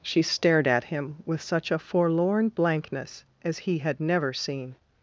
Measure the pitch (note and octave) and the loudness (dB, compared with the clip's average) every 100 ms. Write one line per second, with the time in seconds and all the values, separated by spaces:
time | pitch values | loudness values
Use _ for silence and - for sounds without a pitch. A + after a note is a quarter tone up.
0 | - E3 D#3+ - F3 D#3+ C#3 B2 - D3+ | 0 0 2 2 4 4 4 2 0 -6
1 | C#3+ D3+ - D#3+ - E3 - D#3+ - F3+ | -6 -8 -6 -6 -2 -4 0 -4 0 2
2 | E3+ E3 F3+ G#3 A3 F#3+ E3+ D#3 - C3+ | 2 2 2 2 0 2 2 2 -4 -10
3 | - - _ _ E3+ D#3+ - E3 D3+ C3 | -10 -16 _ _ -6 -4 -2 -2 -2 -2
4 | D#3 F3 C#3 B2+ - C#3 B2+ C3 _ _ | 0 0 -2 -4 -6 -6 -10 -16 _ _